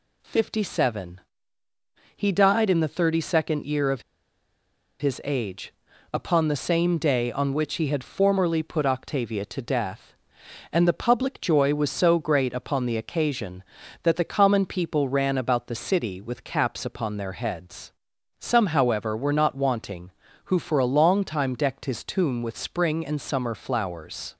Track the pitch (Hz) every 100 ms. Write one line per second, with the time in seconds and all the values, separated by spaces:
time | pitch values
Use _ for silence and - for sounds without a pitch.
0 | _ _ _ 226 220 220 202 - 135 110
1 | 87 92 _ _ _ _ _ _ _ _
2 | _ _ 202 190 196 208 214 170 156 -
3 | 165 160 - 165 156 151 131 147 139 135
4 | - _ _ _ _ _ _ _ _ _
5 | 143 - - 139 104 92 - _ _ _
6 | _ - - 170 156 147 - 170 175 170
7 | 156 127 120 143 139 139 151 - 147 143
8 | - - 196 196 175 165 156 160 139 131
9 | - 143 113 117 101 - 120 127 98 98
10 | - _ _ _ - - - 170 175 -
11 | - 240 262 - - 151 139 147 147 -
12 | 170 170 156 147 131 123 - 139 123 113
13 | - 165 151 135 95 92 - - - -
14 | 165 165 165 - 196 202 190 190 165 151
15 | 135 139 139 135 123 120 - 117 - 180
16 | 110 92 110 123 - 165 123 - 120 -
17 | 113 104 98 90 117 87 90 - - _
18 | _ _ _ _ - 240 196 151 123 107
19 | 110 110 143 147 151 135 135 117 - 87
20 | 90 _ _ _ - 185 - 143 127 143
21 | 160 202 190 156 135 123 139 - - 117
22 | - - 165 120 117 - - - 170 160
23 | 147 151 - 139 123 110 - 120 95 85
24 | 82 - -